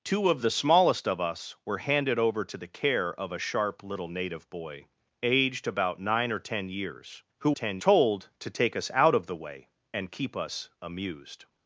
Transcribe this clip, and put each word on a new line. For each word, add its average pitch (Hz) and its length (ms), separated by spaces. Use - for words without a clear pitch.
Two 196 260
of 147 120
the 113 80
smallest 156 580
of 92 140
us 85 340
were 104 120
handed 135 400
over 110 260
to 95 140
the 90 100
care 101 460
of 92 180
a 90 80
sharp 104 440
little 95 240
native 87 420
boy, 76 360
aged 131 440
about 92 340
nine 113 300
or 104 80
ten 98 300
years, 90 540
who 147 120
ten 104 300
told 117 520
to 113 100
take 117 260
us 92 160
out 143 220
of 95 120
the 90 100
way 73 320
and 95 180
keep 127 240
us 80 340
amused. 85 680